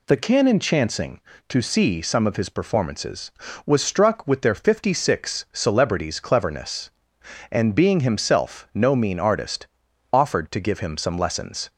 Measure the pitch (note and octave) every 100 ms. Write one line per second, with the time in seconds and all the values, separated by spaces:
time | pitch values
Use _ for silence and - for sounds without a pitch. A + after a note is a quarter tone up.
0 | - C#3 - C4+ C4+ G3+ - D#3+ A2+ -
1 | C#2+ B1 _ - _ B2+ A2 - E3+ E2
2 | - B2 G#2+ G2 F#2 - F2 A2+ D#2+ C#2+
3 | - - - _ - - - D3 - -
4 | G#3+ G#3+ - C3+ B2 G#2 - G#3+ G3+ F3
5 | - A#2+ - - - - A#2+ G#2 C3+ F2+
6 | E2 - - B2 F#2+ C#2+ - - - _
7 | _ _ - - - A#2 A2+ G2+ F#3+ F#3+
8 | B2+ G#2 - G2+ B1 - - - B2 C3+
9 | G#2+ F2 G#2 F2 B1 - - _ _ _
10 | _ B2+ D3 F2+ D#2+ G#2+ F#2+ F#2+ E2 D#2
11 | - F2 E2+ - - - -